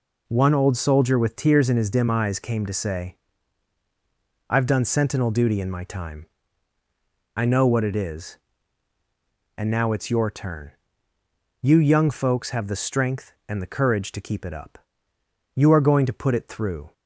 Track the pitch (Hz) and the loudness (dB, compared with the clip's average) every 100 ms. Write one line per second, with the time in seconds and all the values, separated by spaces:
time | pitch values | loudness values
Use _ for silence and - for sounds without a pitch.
0 | _ _ _ 117 139 147 139 123 - 139 | _ _ _ 2 4 4 2 2 2 2
1 | 127 131 113 - 156 147 127 120 107 123 | 4 2 0 0 2 4 4 0 0 0
2 | 120 113 104 95 - 110 98 98 104 92 | 0 0 -2 -4 -6 -6 -4 -4 -4 -6
3 | 90 _ _ _ _ _ _ _ _ _ | -8 _ _ _ _ _ _ _ _ _
4 | _ _ _ _ _ 127 131 135 117 - | _ _ _ _ _ 0 2 0 2 0
5 | 143 131 120 110 120 104 95 92 87 92 | 0 0 0 2 2 0 -4 -6 -8 -10
6 | 82 76 80 _ _ _ _ _ _ _ | -10 -12 -18 _ _ _ _ _ _ _
7 | _ _ _ - 120 127 131 117 107 104 | _ _ _ -4 0 2 4 2 0 -2
8 | 90 78 - - _ _ _ _ _ _ | -4 -8 -14 -20 _ _ _ _ _ _
9 | _ _ _ _ _ - 107 113 113 107 | _ _ _ _ _ -6 -2 0 0 -2
10 | - 117 110 - 95 80 71 _ _ _ | -2 -2 -2 -4 -10 -10 -14 _ _ _
11 | _ _ _ _ _ _ 127 160 147 151 | _ _ _ _ _ _ 2 4 6 4
12 | 156 - 131 123 - 120 104 104 - 139 | 2 0 -2 -2 -2 -6 -4 -6 -4 -2
13 | 127 131 - _ - 104 90 - 135 107 | -2 -4 -12 _ -8 -6 -6 -2 0 0
14 | 92 - - 104 90 78 - - _ _ | -2 -10 -6 -6 -6 -10 -14 -20 _ _
15 | _ _ _ _ _ - 147 156 139 143 | _ _ _ _ _ 2 4 6 4 2
16 | 127 - 139 120 - - 104 80 73 _ | 0 -2 -2 -2 -6 -6 -6 -6 -10 _